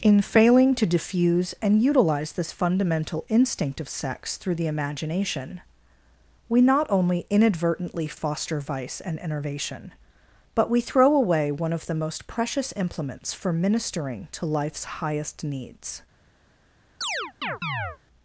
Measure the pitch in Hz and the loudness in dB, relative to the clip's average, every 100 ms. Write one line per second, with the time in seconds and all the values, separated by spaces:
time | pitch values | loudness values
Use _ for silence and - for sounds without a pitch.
0 | 214 208 - 220 226 247 262 254 190 170 | 6 4 4 6 8 8 6 4 2 2
1 | - 180 175 175 180 - 202 214 254 285 | 0 2 4 4 0 -2 2 4 4 4
2 | 170 147 156 - 175 - 175 185 190 160 | 4 2 -4 -4 -6 -2 0 2 0 0
3 | 156 160 - 220 254 - 143 139 139 - | -2 -6 0 2 2 0 -4 -4 -10 -6
4 | 135 - - - 190 165 160 151 143 147 | -6 -6 -10 -8 -4 -2 -2 -2 -4 -6
5 | 156 175 196 139 135 180 - _ _ _ | -4 -2 -2 -6 -8 -14 -16 _ _ _
6 | _ _ _ _ _ 240 254 277 311 190 | _ _ _ _ _ 4 6 4 2 2
7 | 180 175 - 202 226 170 170 170 175 170 | 2 0 2 4 4 4 0 0 -4 -4
8 | 151 - 151 151 - 151 143 135 131 - | -6 -4 -4 -4 -4 -6 -4 -6 -6 -8
9 | 190 156 170 151 143 143 - 117 185 - | -6 -6 -4 -4 -4 -6 -8 -10 -14 -20
10 | _ _ _ _ _ - - 240 - 269 | _ _ _ _ _ -2 2 0 2 4
11 | 262 294 208 160 147 147 165 165 - 160 | 6 6 4 2 0 -2 -2 -4 -4 -4
12 | 156 - - - 233 285 254 - 180 - | -4 -6 -8 -4 -2 -2 -4 -4 -6 -4
13 | 143 107 - - 190 165 190 226 - 175 | -8 -8 -12 -6 -2 0 2 0 -2 -6
14 | 139 113 165 - 165 151 147 - - - | -6 -8 -12 -8 -2 -2 -2 -6 -12 -6
15 | 156 151 151 - 151 139 117 - - - | -4 -4 -6 -8 -8 -6 -10 -14 -16 -16
16 | _ _ _ _ _ _ _ _ _ _ | _ _ _ _ _ _ _ _ _ _
17 | 1077 784 988 _ - 480 - - - - | -8 -8 -8 _ -8 -6 -6 -6 -6 -10
18 | _ _ | _ _